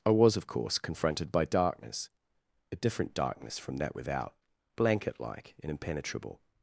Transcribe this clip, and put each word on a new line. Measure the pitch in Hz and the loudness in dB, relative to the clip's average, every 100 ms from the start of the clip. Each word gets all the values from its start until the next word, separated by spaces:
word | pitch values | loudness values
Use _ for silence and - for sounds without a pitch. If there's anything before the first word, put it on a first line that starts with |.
I | 110 | 4
was, | 110 117 | 8 8
of | 107 - | 6 -4
course, | - - - | -6 -2 -2
confronted | - 80 80 76 78 | -2 0 0 0 0
by | 85 | 0
darkness, | 78 95 90 - 57 - - _ _ _ _ _ _ | 2 2 2 0 -10 -10 -10 _ _ _ _ _ _
a | |
different | 87 117 - 80 | -2 -2 0 -4
darkness | - 65 - 58 - | 0 -2 -2 -10 -10
from | - 67 | -6 -4
that | 76 | -4
without, | - 64 69 50 _ _ _ _ | -4 -4 -4 -4 _ _ _ _
blanket | - 113 104 - - | 0 2 2 0 -6
like | 57 - - - | -10 -10 -16 -10
and | 76 | -6
impenetrable. | 76 - 76 - - - 50 _ _ | -6 -4 -4 -4 -8 -10 -14 _ _